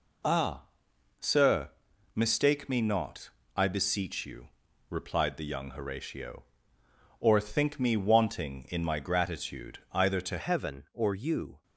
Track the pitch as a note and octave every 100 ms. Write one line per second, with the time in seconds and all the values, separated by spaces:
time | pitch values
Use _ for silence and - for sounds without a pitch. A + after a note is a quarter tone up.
0 | _ _ D3 E3 B2+ C2+ - _ _ _
1 | _ _ - D3 C#3 F2+ C2+ _ _ _
2 | _ - A2+ - C#3+ D3 - B2+ A2 G2
3 | C#2+ - - _ _ - F#2+ F#2+ - -
4 | F#2 - - A#1 B1 _ _ _ _ E2
5 | - E2+ D2+ C#2+ D2 C#2 C2+ C#2 C#2 C2+
6 | - C#2 B1 B1 - _ _ _ _ _
7 | _ _ A2+ G#2+ - - D3 - B2 A2
8 | G2 A2 A2 - D2+ C2+ B1+ F2 E2 D#2
9 | D2+ F2 F2 D#2+ - C#2 A#1 - _ F#2+
10 | F#2+ F#2 - F2+ E3 E3+ F2 C2+ C#2 -
11 | G#2+ G2 C3 D3 D2 D2 _